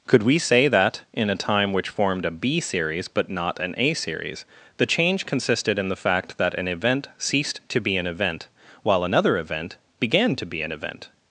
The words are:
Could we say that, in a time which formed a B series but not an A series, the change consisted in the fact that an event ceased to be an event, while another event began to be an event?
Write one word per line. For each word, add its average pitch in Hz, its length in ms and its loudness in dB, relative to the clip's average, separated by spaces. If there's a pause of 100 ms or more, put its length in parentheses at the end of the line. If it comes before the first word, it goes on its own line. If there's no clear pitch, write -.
Could 113 160 6
we 135 160 4
say 131 280 4
that, 107 340 4 (120)
in 104 160 0
a 98 60 2
time 101 360 0
which 95 160 0
formed 95 380 0
a 85 60 0
B 120 280 -2
series 85 480 -4
but 92 220 -2
not 87 300 -4
an 90 180 -4
A 135 160 0
series, 80 520 -8 (320)
the 123 80 2
change 180 400 0
consisted 113 540 -2
in 95 80 -2
the 95 80 -2
fact 92 420 -2
that 90 180 0
an 90 120 -4
event 117 400 -2 (100)
ceased - 520 -4
to 131 100 0
be 101 160 -2
an 90 120 -2
event, 87 400 -4 (360)
while 95 200 4
another 123 340 2
event 80 400 -6 (220)
began 165 360 2
to - 100 -8
be 82 160 -8
an 78 100 -6
event? 78 400 -10 (200)